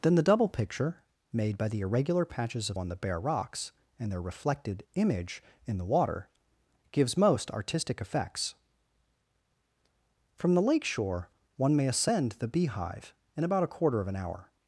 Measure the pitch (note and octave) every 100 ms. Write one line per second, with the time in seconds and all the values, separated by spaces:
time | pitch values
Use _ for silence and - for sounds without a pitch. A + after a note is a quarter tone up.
0 | D#3+ F3 D#3+ A3 A3 - G#2 - D3 -
1 | _ _ _ A2+ G#2+ G2+ A2 G#2+ F#2+ A#2
2 | C#3 F3 E3+ - A#2 A#2+ G2+ F#2+ F2+ F2
3 | G2 F2 B2 C#3+ - - - _ _ _
4 | A2+ F#2 F2 - D3 C#3 - G2 - F3+
5 | G#3 G2 F2 - - _ - G2+ F2+ D#3
6 | C3 D#2+ - _ _ _ _ _ _ -
7 | B2+ - G3+ C3 - G#2+ - E3 - B2
8 | A2 C#3+ F#2+ - - - _ _ _ _
9 | _ _ _ _ _ _ _ _ _ _
10 | _ _ _ _ F3 F3+ G#3+ D#4 - -
11 | F#2+ F2+ F2 _ _ - C3+ D3 C3+ B2
12 | - A3+ B2 - A2+ E3 E3+ G2+ E2+ -
13 | - _ _ - E3+ F#3+ E3+ - D#3+ A#2
14 | G2 G2 F2+ E2+ - _